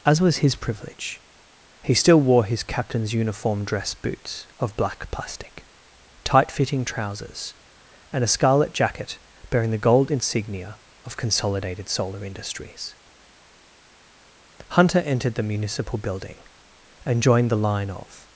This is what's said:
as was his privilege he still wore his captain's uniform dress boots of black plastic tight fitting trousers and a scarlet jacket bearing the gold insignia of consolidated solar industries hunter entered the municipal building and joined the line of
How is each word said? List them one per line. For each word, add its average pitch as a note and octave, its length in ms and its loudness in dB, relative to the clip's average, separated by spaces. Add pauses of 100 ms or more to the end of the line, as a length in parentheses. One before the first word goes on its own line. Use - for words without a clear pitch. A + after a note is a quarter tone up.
as D#3 160 4
was F3+ 180 4
his C#3 180 4
privilege - 640 -10 (640)
he C3+ 100 2
still E3 260 8
wore B2+ 240 6
his G#2+ 200 -2
captain's A2+ 500 -4
uniform A2 500 -2
dress G2+ 300 -4
boots - 540 -10 (120)
of G#2+ 160 -4
black - 360 -4
plastic - 560 -12 (560)
tight - 260 4
fitting C3+ 340 -2
trousers - 720 -8 (580)
and C3 120 0
a A2+ 100 0
scarlet C#3+ 400 4
jacket - 460 -4 (320)
bearing A2+ 180 2
the A2 80 0
gold B2 320 4
insignia G#2+ 680 -4 (280)
of - 120 -12
consolidated G2 680 -2
solar G2 360 -6
industries - 720 -12 (1700)
hunter F3+ 300 4
entered B2+ 360 -2
the A2+ 80 -2
municipal G#2+ 560 -4
building G2 380 -8 (680)
and A#2+ 160 0
joined A#2+ 300 4
the G#2+ 120 2
line G2+ 280 0
of - 440 -14